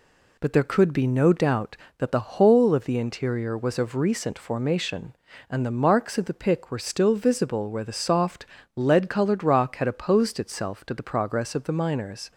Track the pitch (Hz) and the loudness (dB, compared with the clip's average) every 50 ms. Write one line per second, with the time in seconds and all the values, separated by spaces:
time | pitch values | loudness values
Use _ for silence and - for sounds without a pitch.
0 | _ _ _ _ _ _ _ _ - 147 - 147 135 - - - 190 170 143 147 | _ _ _ _ _ _ _ _ -6 0 2 0 0 2 4 4 4 4 4 0
1 | 131 127 127 131 139 170 180 - 165 147 131 110 107 - - _ - - _ _ | 0 2 2 4 4 4 4 4 2 2 2 0 -2 -6 -12 _ -20 -20 _ _
2 | 131 - - 120 117 - - - 196 214 233 247 247 214 160 131 - - 123 120 | -4 -2 -2 -4 -4 -6 2 4 6 8 8 6 6 4 2 0 0 -2 -2 -2
3 | 117 120 - - 135 127 120 117 113 113 113 113 120 123 - - 123 117 120 131 | -2 -4 -4 -4 -4 -4 -2 -2 -4 -4 -4 -4 -4 -4 -2 -2 -4 -2 -2 -2
4 | 147 196 226 - - 117 - - - - 117 117 123 143 170 180 - - - 92 | 0 0 -2 -2 -4 -8 -8 -8 -8 -6 -6 -4 -2 -2 -2 -2 -2 -6 -8 -8
5 | - - - _ _ _ - - - _ 127 131 127 117 117 120 135 160 196 233 | -12 -14 -18 _ _ _ -20 -20 -12 _ -4 -4 -2 -2 -2 0 2 4 4 2
6 | - - - - 180 156 - _ - 196 175 - - - 127 117 - - - - | 2 -2 -6 -6 -4 -4 -8 _ 0 0 0 0 -2 -12 -10 -10 -8 -6 -2 0
7 | 185 208 226 208 208 247 247 - 175 135 123 110 104 104 110 110 107 107 110 - | 2 2 2 2 0 0 0 0 -2 -2 -2 -6 -4 -4 -6 -6 -8 -6 -8 -6
8 | - - 170 175 175 180 - - - _ - - _ _ _ 127 127 135 151 180 | -2 0 0 0 0 -2 -4 -12 -20 _ -20 -20 _ _ _ -2 2 4 4 4
9 | 190 185 - 208 202 196 208 185 170 156 139 127 127 131 - - 135 120 117 - | 2 0 -2 0 0 0 0 0 2 4 4 4 2 0 -2 -2 -2 -2 -2 -4
10 | - - 190 214 233 220 - - 110 - - - 107 95 95 - - - 123 110 | 0 2 2 2 2 0 -4 -8 -8 -8 -8 -8 -8 -8 -8 -10 -10 -10 -10 -10
11 | 110 - - 117 107 107 - 117 117 - - 147 131 - 156 160 165 165 151 127 | -8 -4 -2 -2 -2 0 -2 -4 -4 -2 -6 -6 -4 -4 -4 -2 -2 -2 -2 -4
12 | 104 98 98 - - - _ | -6 -8 -12 -14 -16 -16 _